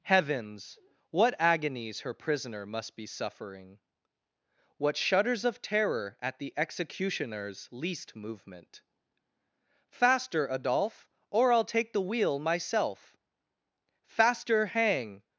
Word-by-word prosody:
Heavens, 145 - +1 0.3
what 225 +9 +4
agonies 150 -10 +1
her - - -6
prisoner 125 -10 -4
must 115 +1 -7
be 110 - -11
suffering! 95 -1 -9 1.0
What 145 0 0
shudders 210 +5 +2
of 245 -3 -1
terror 210 - 0
at 130 +1 -4
the 140 - -8
executioner's 150 - -4
least 155 +2 -7
movement! 100 -5 -13 1.1
"Faster, 245 - +3
Adolphe, 130 - -2 0.2
or 240 +4 +4
I'll 230 -2 +5
take 230 0 0
the 205 - 0
wheel 190 -8 0
myself! 170 +8 -2 0.8
Faster, 225 -1 +3
hang 130 - +1
155 Hz, 105 wpm, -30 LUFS, -, 1.1 s, I'll